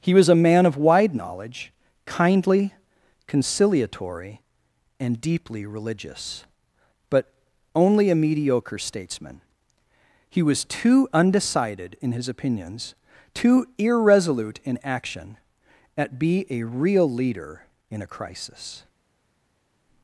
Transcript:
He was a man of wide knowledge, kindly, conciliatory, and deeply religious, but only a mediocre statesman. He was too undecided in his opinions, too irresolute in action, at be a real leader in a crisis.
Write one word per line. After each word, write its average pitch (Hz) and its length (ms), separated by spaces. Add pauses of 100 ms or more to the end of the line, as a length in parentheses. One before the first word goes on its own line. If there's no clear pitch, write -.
He 185 140
was 190 120
a 175 80
man 170 300
of 151 120
wide 165 360
knowledge, 98 580 (340)
kindly, 190 680 (540)
conciliatory, 107 1120 (580)
and 120 220
deeply 113 440
religious, 107 760 (680)
but 135 220 (440)
only 202 340
a 175 60
mediocre 151 640
statesman. 80 640 (880)
He 185 120
was 147 240
too 262 480
undecided 127 880
in 123 120
his 120 140
opinions, 117 680 (380)
too 247 340 (100)
irresolute 202 880
in 127 200
action, 110 540 (580)
at 139 220
be 170 320
a 120 140
real 151 460
leader 110 520 (280)
in 107 120
a 101 60
crisis. - 760 (1200)